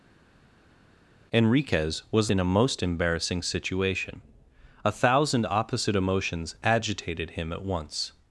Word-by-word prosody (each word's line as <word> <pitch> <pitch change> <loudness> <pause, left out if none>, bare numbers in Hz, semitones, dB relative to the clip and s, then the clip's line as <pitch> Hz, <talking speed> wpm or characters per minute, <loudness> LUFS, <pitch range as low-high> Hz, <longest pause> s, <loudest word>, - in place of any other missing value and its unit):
Enriquez 115 - +3
was 110 -1 +3
in 100 - +3
a 90 0 +1
most 120 +7 +3
embarrassing 85 0 -1
situation. 95 0 -2 0.6
A 105 - +3
thousand 125 +3 +3
opposite 110 0 0
emotions 95 -4 -1
agitated 105 -7 0
him 85 0 -6
at 90 - -8
once. 90 -6 -4
95 Hz, 110 wpm, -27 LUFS, 85-110 Hz, 0.6 s, Enriquez